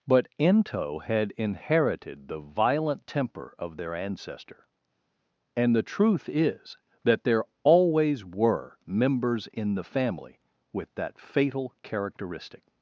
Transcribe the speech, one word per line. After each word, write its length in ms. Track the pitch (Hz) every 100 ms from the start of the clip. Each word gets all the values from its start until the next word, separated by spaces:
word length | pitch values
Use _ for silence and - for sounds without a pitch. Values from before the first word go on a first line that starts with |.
| -
But 200 | 127 123 -
ento 640 | 160 214 196 101 73 78
had 280 | - 110 104 -
inherited 880 | 107 92 - 160 131 82 78 71 69
the 120 | 78
violent 640 | 73 78 113 147 156 135
temper 500 | - 147 - - 64 -
of 180 | 87 80
their 160 | 85
ancestor, 720 | 85 98 92 - - - - _ _ _ _ _ _ _ _ _
and 200 | - 120
the 80 | 117
truth 460 | - - 220 190 -
is 480 | 147 156 - - - _ _
that 200 | 120 110
there 200 | 123 113 - _
always 600 | 147 175 180 156 156 135
were 540 | 95 92 113 85 65 _ -
members 640 | 98 127 131 120 117 -
in 260 | - 104
the 100 | 98
family 560 | 87 135 127 82 64 _ _ _ _
with 220 | 98 82
that 240 | - 82 -
fatal 560 | - 143 143 135 131 _
characteristic. 840 | - 107 98 - 95 82 - - _ _